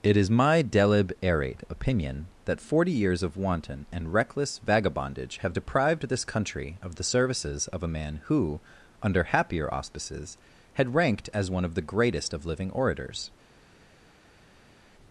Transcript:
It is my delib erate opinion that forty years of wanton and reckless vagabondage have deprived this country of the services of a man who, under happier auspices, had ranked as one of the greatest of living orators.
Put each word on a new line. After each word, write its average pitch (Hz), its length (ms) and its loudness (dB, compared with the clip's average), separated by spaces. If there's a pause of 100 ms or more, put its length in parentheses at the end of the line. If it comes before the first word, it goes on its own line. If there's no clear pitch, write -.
It 104 140 6
is 101 140 4
my 147 320 6
delib 101 480 6 (100)
erate 73 480 0
opinion 80 600 -2 (160)
that 85 140 -2
forty 175 320 2
years 95 300 2
of 87 160 -4
wanton 85 540 -2
and 82 200 -6
reckless 127 460 0
vagabondage 67 840 0
have 92 120 -2
deprived 139 560 0
this 123 160 -4
country 80 580 -6
of 87 140 -10
the - 80 -8
services 123 640 0
of 87 160 -6
a 85 40 -2
man 76 400 -4
who, 90 340 0 (400)
under 92 220 2
happier 87 500 0
auspices, - 640 -10 (360)
had 127 220 0
ranked 170 380 2
as 98 180 0
one 92 140 0
of 82 100 -4
the 92 60 0
greatest 92 520 0
of 78 120 -8
living 85 260 -4
orators. 95 600 -4 (1800)